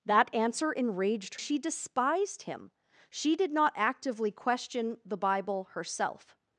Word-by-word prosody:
That 215 +2 +6
answer 235 +7 +1
enraged 210 -5 -1
she 295 0 -1
despised 320 +5 0
him. - - -10 0.4
She 310 +2 +1
did 375 -1 +1
not 305 0 +4
actively 225 0 0
question 245 0 -2
the 210 +1 -6
Bible 195 0 0
herself. 165 -1 -4
235 Hz, 130 wpm, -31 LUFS, 205-295 Hz, 0.4 s, That